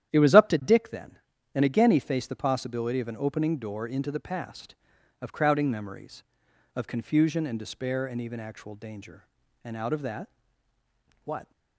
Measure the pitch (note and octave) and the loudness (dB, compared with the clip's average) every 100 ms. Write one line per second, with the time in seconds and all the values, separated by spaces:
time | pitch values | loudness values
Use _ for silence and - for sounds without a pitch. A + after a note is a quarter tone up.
0 | _ D3+ D3 F#3+ - D#3 C3+ A3 - G2 | _ 4 10 10 8 -2 4 2 2 -14
1 | - - _ _ _ C#3 C#3 E3 A#3 D#3+ | -14 -20 _ _ _ 0 0 4 4 4
2 | - C3 - C3+ C3+ C3 B2+ A#2+ A#2 B2+ | 2 -6 -4 -4 -2 -2 -4 -6 -4 -4
3 | A#2 A2+ C#3+ D#3 D#3 D#3+ A2 G#2 A#2 C3+ | -4 -4 -4 0 -2 -2 -6 -6 -6 -4
4 | C#3 C#3+ - F3+ - - - - _ _ | -4 -8 -8 -8 -8 -16 -20 -20 _ _
5 | _ _ B2 - D3+ C#3+ C#3+ A2 G2+ G2 | _ _ -14 0 2 2 0 -2 -8 -12
6 | G2+ - _ _ _ _ _ - - A#2+ | -16 -20 _ _ _ _ _ -10 -6 -8
7 | - D3+ D#3 D#3+ D3+ A2+ G#2+ - B2+ C3 | 0 2 2 0 -4 -6 -8 -8 -4 -4
8 | C3 A#2+ A#2 A#2 A2 A2 A2 G#2 A2 G#2+ | -4 -6 -8 -8 -10 -14 -16 -14 -12 -14
9 | F#2+ F2 _ _ _ _ A#2+ A2+ A2+ D3+ | -16 -20 _ _ _ _ -12 -6 -4 -2
10 | C3+ G#2+ G3+ _ _ _ _ _ _ _ | -4 -8 -10 _ _ _ _ _ _ _
11 | _ _ - C#3+ - _ _ | _ _ -10 -10 -10 _ _